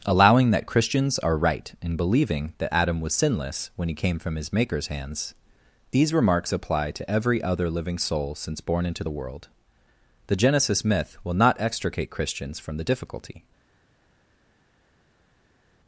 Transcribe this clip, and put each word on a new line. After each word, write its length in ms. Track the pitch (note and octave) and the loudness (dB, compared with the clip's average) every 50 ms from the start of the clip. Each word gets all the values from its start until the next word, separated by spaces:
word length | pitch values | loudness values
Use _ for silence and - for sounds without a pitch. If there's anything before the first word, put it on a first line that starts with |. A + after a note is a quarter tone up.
| - | 0
Allowing 460 | G2+ F#2+ F2+ G2 G#2 A#2 B2+ C3 A#2+ | 2 6 8 8 8 8 8 6 4
that 160 | G#2 - - | 4 2 0
Christians 540 | - - A#2 - - - C3+ C3+ C#3 C3 - | 2 2 2 2 2 0 0 0 0 -2 -2
are 180 | - E2+ D#2+ | 0 0 0
right 340 | D2+ D#2+ E2 D#2 - - - - _ | 2 2 2 0 0 -8 -16 -16 _
in 160 | - E2+ E2+ | -6 -6 -2
believing 580 | D#2+ F2 F2 G#2+ C#3 D3+ A#2 D#2+ C#2+ D2 D#2+ - | 0 0 2 2 2 2 0 -2 -4 -4 -8 -6
that 160 | _ E2 - - | _ -6 0 2
Adam 280 | E2+ F2 E2+ E2 E2 | 2 2 2 0 -2
was 120 | D#2+ D#2 - | -2 -4 -2
sinless 560 | - D#3 D3+ A#2+ D#2+ C2+ C#2 - - - - _ | 0 0 0 0 0 -4 -6 -8 -10 -12 -12 _
when 120 | - F2 | -4 -4
he 60 | E2 D#2 | -4 -2
came 240 | - - F#2 F2 | -2 -2 -2 -2
from 180 | E2 - F2 D#2+ | -2 -4 -4 -4
his 160 | D#2 D2 - | -4 -6 -2
Maker's 360 | - G#2+ B2 - - D2+ D2 | -2 -2 0 0 -2 -4 -4
hands, 480 | - D2+ C#2+ C#2 C#2 D2+ - - - - _ _ _ _ _ _ _ _ _ _ _ | -6 -8 -8 -8 -10 -10 -10 -10 -12 -14 _ _ _ _ _ _ _ _ _ _ _
these 200 | - C3 D3+ D3+ | 2 2 2 4
remarks 400 | D#3+ E3 B2+ F#2+ F2 F2 - - | 4 2 4 4 4 2 0 -2
apply 380 | G2 E2+ - - E2 D2+ D2+ D2+ | -4 -4 -2 -2 -2 0 0 -2
to 200 | - - - - | -6 -8 -6 -2
every 320 | G#2 A2 A2 A#2+ A#2+ - - | -2 0 0 0 0 0 0
other 260 | F#2 F#2 E2 F2+ E2+ | -2 0 0 0 -2
living 300 | E2 E2+ D#2+ F2 F2 F2 | -2 -2 -4 -4 -4 -4
soul 340 | - - E2 D2+ D2 C#2+ D2+ | -4 -2 -2 -2 -2 -4 -6
since 280 | - - E2 D#2 - | -8 -8 -8 -8 -8
born 260 | - - E2 F2 F2 | -4 -2 -2 0 0
into 160 | F2 E2+ - | -2 -4 -4
the 100 | F#2 E2 | -6 -6
world; 380 | D2 D2 C2 B1+ C2+ D2 - _ _ _ _ _ _ _ _ _ _ _ _ _ _ _ _ - | -6 -6 -8 -10 -12 -14 -18 _ _ _ _ _ _ _ _ _ _ _ _ _ _ _ _ -4
the 80 | G2+ | 0
Genesis 480 | F2+ A2 C3 D3 C#3+ - - G2+ - - | 4 4 4 4 2 2 0 -2 0 2
myth 320 | G#2+ G#2 E2+ D2 - - - - | 2 2 2 0 -4 -10 -12 -6
will 80 | F2+ | -2
not 260 | F2 F#2 A#2 B2+ - - | 2 4 4 4 4 2
extricate 520 | G#2 A2+ - - - F2 - - D#2+ - | -2 -4 -4 -2 -4 -4 -2 -2 -6 -6
Christians 480 | - - D#2 C#2 - - C#2+ C#2 D2 - | -4 -4 -4 -4 -4 -8 -8 -8 -10 -12
from 180 | - - D2+ | -10 -8 -6
the 80 | D#2 D#2+ | -6 -2
difficulty. 600 | - C3 - - - - A#1 - - - - _ _ _ _ _ _ _ _ _ _ _ _ _ _ _ _ _ _ _ _ _ _ _ _ _ _ _ _ _ _ _ _ _ _ _ _ _ _ _ _ _ _ _ _ _ _ _ _ _ | -2 -2 -4 -4 -12 -12 -14 -12 -14 -18 -18 _ _ _ _ _ _ _ _ _ _ _ _ _ _ _ _ _ _ _ _ _ _ _ _ _ _ _ _ _ _ _ _ _ _ _ _ _ _ _ _ _ _ _ _ _ _ _ _ _